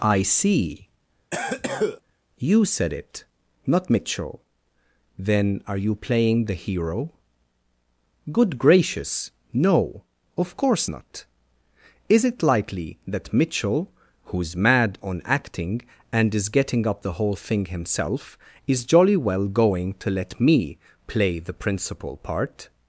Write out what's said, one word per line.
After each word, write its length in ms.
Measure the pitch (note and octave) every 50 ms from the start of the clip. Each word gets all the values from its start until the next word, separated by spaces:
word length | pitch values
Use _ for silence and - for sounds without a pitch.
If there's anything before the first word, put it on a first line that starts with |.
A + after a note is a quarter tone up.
'I 220 | - G#2+ G#2 G2 F#2+
see. 640 | - - - - G3+ G3+ D3 F2+ D2+ - - - _ _ _ _ _ _ _ _ _ - E5+ F#5 G5+ - - - - C5+ - - E3 C#3+ - _ _ _ _ _ _ _
You 280 | _ A#2+ D3 G3+ A3+ G#3+
said 260 | - - - F#2 D#2+
it, 320 | D2 C#2+ - _ - - - _ _ _ _ _ _ _ _
not 280 | - D3+ F3+ F3+ -
Mitchell. 500 | - - - - - - E2+ C#2+ - - _ _ _ _ _ _ _ _ _ _ _ _ _ _ _ -
Then 420 | F#2+ G#2 G#2 G#2 G2+ G2+ G2 - -
are 100 | - G2
you 180 | G2 G2 G#2+ G#2+
playing 520 | G#2 - - A#2+ A#2 A#2 A2+ A2+ A#2 A2+
the 80 | G#2+ F#2+
hero?' 580 | E2 - - F#2 F2+ E2 E2 E2 G#2 C#3+ E3 _ _ _ _ _ _ _ _ _ _ _ _ _ _ _ _ _ _ _ _ _ _ _ D3
'Good 260 | D3+ A3+ A#3+ F#3 C#3 A#2
gracious! 720 | B2+ C#3 F3 F#3 - - - - C#2+ - - - - - _ _ _ _
no 520 | - A#2+ D#3+ G3 F#3 B2+ - C2 - - _ _ _ _ _ _ _ -
of 180 | F3 F3+ -
course 340 | - - C4 A3 - -
not. 380 | - D2+ B1+ - _ - - - _ _ _ _ _ _ _ _ _ _ _ - - _ _ _ _
Is 140 | G#3+ A3+ A#3
it 200 | B3+ B3 - E3+
likely 560 | D3 B2+ A2 G2 - G2+ F#2 E2 D#2+ - _ _
that 260 | - G2 F#2+ - - -
Mitchell, 580 | A#2+ E3 - - - - G2+ A2 D3+ F#3+ - _ _ _ _ _ _ _
who's 300 | - - F2+ F2 D#2+ E2+
mad 440 | F2 G2 A#2 B2+ B2+ A#2 G#2 G2 -
on 220 | - F#2+ F#2 E2+ -
acting 560 | - C3 C#3 - - - - E2+ F2 G#2 A#2+ - _ - _ _ _ -
and 220 | A2+ A2 G#2+ G2+
is 140 | G#2+ F#2+ G#2
getting 360 | - C#3 C3+ - - A#2+ G#2+
up 200 | A2 G2+ - -
the 100 | G2 E2+
whole 240 | - G#2+ G#2 G2+
thing 300 | - - - A2 G#2 F#2+
himself, 680 | - F#2 F2 E2 - - - E2 D2+ G#2+ C#3+ - - - _ - - - - _
is 160 | - C3 B2 A#2
jolly 320 | - D#3 E3+ F#3 G3+ G#3
well 320 | F3+ B2+ G#2 F#2 F#2+ G2+
going 460 | G2+ G2 A#2 A2+ G#2+ F#2+ F2+ F2+ F#2+ G2+
to 160 | _ - G#2+
let 300 | F#2+ F#2 F#2 - - -
me 360 | A#2 D3 E3 B2+ F2 C#2+ D2+ _ _ - _ _ _
play 320 | - - A2+ G2+ F#2 E2+ E2
the 140 | E2+ - -
principal 640 | _ - G#2+ G2 F#2+ - - G2 - - C#2+ C2+
part? 520 | - - - E2+ F2 B2 C#3+ _ - - - _ _ _